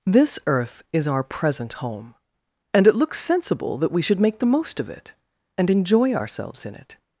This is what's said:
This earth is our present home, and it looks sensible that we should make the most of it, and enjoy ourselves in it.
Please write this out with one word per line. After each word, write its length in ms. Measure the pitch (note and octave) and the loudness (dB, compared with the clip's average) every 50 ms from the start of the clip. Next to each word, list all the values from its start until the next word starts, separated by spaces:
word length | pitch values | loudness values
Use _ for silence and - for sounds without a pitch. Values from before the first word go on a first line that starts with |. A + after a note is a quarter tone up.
| _ | _
This 340 | F#3+ F#3 B3 D4 C#4+ - - _ | 4 4 4 4 4 0 -6 _
earth 340 | - C#3 B2+ A#2+ - - - - _ | 0 0 0 -2 -4 -10 -20 -14 _
is 160 | - E3 D3 | -2 -2 0
our 140 | D3 C#3 C3+ | 0 -2 -2
present 520 | C3 _ - - - D#3 C#3 - A#2+ A2+ - | -2 _ -6 -2 -2 -2 -2 -2 -8 -10 -8
home, 420 | - B2+ A#2+ A2 G2+ A2 A#2+ - _ _ _ _ _ _ _ _ _ _ _ - | -8 -8 -8 -8 -10 -14 -18 -20 _ _ _ _ _ _ _ _ _ _ _ 2
and 140 | G3+ F#3+ | 6 6
it 80 | G#3+ - | 6 6
looks 240 | A3 D#4 - - - | 6 0 -2 -2 -8
sensible 580 | - - E4+ F4+ - - F3 - - - - | -2 0 -2 -2 0 -2 -4 -4 -4 -6 -4
that 140 | C3 D#3 - | -2 -2 -2
we 100 | - F3 | 0 -2
should 180 | D#3+ - G#3 F3+ | 0 0 2 2
make 200 | G#3 A3 G#3+ - | 2 0 0 0
the 80 | B3+ | 0
most 320 | A#3+ B3+ D4+ D#4+ - - - | 2 2 0 -2 -4 -6 -8
of 100 | A#2+ F#2+ | -8 -8
it, 240 | - - _ - _ _ _ _ _ _ _ _ _ - | -10 -16 _ -20 _ _ _ _ _ _ _ _ _ -2
and 100 | F3+ F3+ | 0 2
enjoy 460 | F#3+ G3 F#3 F3 G#3+ A3+ B3+ C4 B3 | 2 2 2 4 4 4 4 2 0
ourselves 500 | C#3 G#2+ G#2 - - G#2 - - - - | -2 -4 -6 -8 -10 -10 -10 -12 -12 -14
in 80 | A2 G#2 | -14 -14
it. 240 | - - - - _ _ _ _ _ | -14 -20 -20 -20 _ _ _ _ _